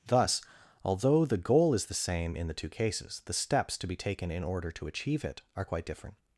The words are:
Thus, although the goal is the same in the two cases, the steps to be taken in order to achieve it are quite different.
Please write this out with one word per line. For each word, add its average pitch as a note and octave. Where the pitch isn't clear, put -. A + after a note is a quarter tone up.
Thus, A#2
although C3
the A#2
goal C#3+
is G2+
the -
same E2+
in E2+
the D#2
two -
cases, -
the F2
steps -
to -
be F2+
taken F#2
in F2
order F2+
to -
achieve C#3+
it -
are F#2
quite E2+
different. D#2